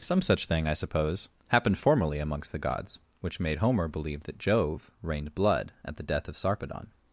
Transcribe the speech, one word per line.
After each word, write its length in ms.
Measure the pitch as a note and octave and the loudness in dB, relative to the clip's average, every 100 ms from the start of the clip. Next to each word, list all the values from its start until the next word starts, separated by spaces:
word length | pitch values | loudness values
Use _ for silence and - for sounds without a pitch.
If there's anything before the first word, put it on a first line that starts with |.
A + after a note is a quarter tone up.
Some 220 | - F3+ | 2 2
such 240 | - F#2+ - | 4 2 4
thing, 200 | D#2+ D#2 | 0 2
I 60 | |
suppose, 540 | D2+ D2+ D#2+ D#2 F2+ - _ _ | 0 0 0 2 0 -4 _ _
happened 280 | B2 A2 F#2+ | 2 4 4
formerly 400 | C#3+ D3+ D#2+ D2 | 4 4 2 -2
amongst 340 | D2+ D2 - | -4 -4 -6
the 60 | D2+ | -4
gods, 400 | C#2+ B1+ - - _ _ | -4 -4 -6 -12 _ _
which 180 | F2 - | -8 -4
made 200 | E2 D2+ | -2 0
Homer 280 | A#2 A#2 E2 | 2 2 -2
believe 360 | D#2 D2+ D2 | -4 -6 -6
that 160 | - - | -10 -6
Jove 500 | - A2 D2+ D#2 - _ | 0 2 2 -4 -10 _
rained 320 | E2 D2+ D2 | -6 -4 -4
blood 360 | F2+ G2+ D2 - _ | 0 2 2 -2 _
at 140 | - D2+ | -12 -10
the 80 | |
death 240 | D2 D2 - | -2 -4 -2
of 80 | D2 | -4
Sarpedon. 500 | F#2 G#2 D2 - - _ _ | -2 -2 -6 -10 -12 _ _